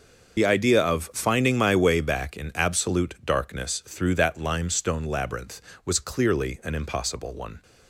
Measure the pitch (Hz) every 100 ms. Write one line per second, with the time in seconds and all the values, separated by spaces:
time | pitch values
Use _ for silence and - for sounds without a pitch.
0 | _ - - 110 101 101 120 113 82 82
1 | 80 - 113 120 127 123 107 98 90 82
2 | 76 69 65 - 73 - 87 85 - 90
3 | 87 - - 69 64 - 65 - - -
4 | 90 87 82 78 78 82 85 - - 80
5 | 78 73 65 60 65 - - - - 90
6 | - - 120 78 65 69 78 78 71 67
7 | - - 57 64 58 55 _ _